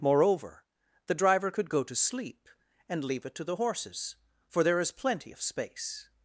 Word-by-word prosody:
Moreover, 145 +6 +4 0.4
the - - +1
driver 190 +2 +5
could 210 +2 -3
go 145 -3 +2
to 125 - -11
sleep 250 - 0 0.4
and 170 -4 -3
leave 135 -2 -3
it 135 - -10
to 165 - -7
the 180 +1 -3
horses, 180 - -3 0.3
for 170 - +3
there 175 +1 +4
is 175 - +1
plenty 265 -1 -3
of - - -18
space. 450 -4 -5
180 Hz, 185 wpm, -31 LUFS, 145-235 Hz, 0.4 s, driver